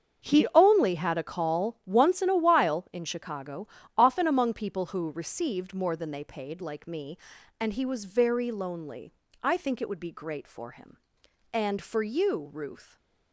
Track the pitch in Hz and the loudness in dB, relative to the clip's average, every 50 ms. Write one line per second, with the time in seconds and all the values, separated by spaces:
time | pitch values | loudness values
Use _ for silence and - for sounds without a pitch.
0 | _ _ _ _ _ - 277 302 311 - - 311 370 403 427 403 262 185 180 151 | _ _ _ _ _ 4 4 4 4 8 8 8 8 10 8 6 4 2 0 0
1 | 170 175 165 165 156 - - 180 165 160 160 170 190 233 233 _ _ 185 190 233 | -2 -2 -2 -2 -4 -4 -4 -2 -2 0 0 0 -2 -4 -6 _ _ 2 4 6
2 | 269 349 359 - 381 359 392 359 320 339 339 294 214 165 147 170 - _ - 175 | 6 6 4 2 0 2 2 4 4 6 6 6 4 2 0 -2 -6 _ -12 -10
3 | 170 - - 170 - - 151 143 135 143 139 156 214 _ - - - _ _ - | -8 -8 -10 -10 -8 -8 -10 -10 -10 -10 -10 -12 -12 _ -18 -20 -20 _ _ 6
4 | 233 262 - - 349 320 285 262 240 233 220 - 214 196 - 190 180 - - 185 | 6 6 6 2 0 2 2 2 2 0 -2 -4 -6 -6 -4 -4 -4 -4 -4 -4
5 | 170 156 143 165 165 - - - - - 208 180 185 185 - 190 185 175 165 160 | -4 -4 -6 -8 -8 -6 -4 -4 -4 -2 -4 -4 -6 -6 -6 -4 -2 -2 -2 -4
6 | 165 156 143 143 147 - - 160 131 139 165 185 185 156 147 147 - 170 170 156 | -6 -8 -8 -10 -10 -12 -12 -12 -10 -10 -10 -8 -8 -10 -10 -10 -10 -10 -10 -10
7 | 143 139 170 _ - - - - - _ _ _ 226 220 202 247 262 254 262 226 | -10 -12 -14 _ -18 -20 -20 -20 -20 _ _ _ -6 -4 -4 -4 -4 -4 -4 -6
8 | 202 185 180 247 240 233 240 240 247 240 226 202 190 180 175 170 160 143 117 120 | -8 -2 0 2 2 2 2 -2 -2 -4 -6 -6 -6 -6 -6 -8 -10 -12 -12 -14
9 | - - _ _ _ _ _ _ - 262 330 349 - 277 254 - 247 - 208 160 | -16 -18 _ _ _ _ _ _ -2 -2 -2 -2 -2 -4 -4 -4 -4 -8 -6 -8
10 | 175 170 - - 151 160 151 143 - - - - 117 120 - - - - - _ | -8 -12 -12 -10 -8 -8 -8 -8 -10 -14 -14 -14 -14 -14 -14 -18 -20 -20 -20 _
11 | _ _ _ _ _ _ _ _ _ _ - 226 214 208 202 196 - - - 220 | _ _ _ _ _ _ _ _ _ _ -6 -4 -2 -2 -4 -4 -6 -4 -2 -2
12 | 214 208 233 320 392 - 269 165 147 143 - 151 147 135 - - - - _ _ | -2 0 -2 0 0 0 0 -2 -6 -10 -10 -10 -10 -10 -10 -14 -20 -20 _ _
13 | _ _ _ _ _ _ | _ _ _ _ _ _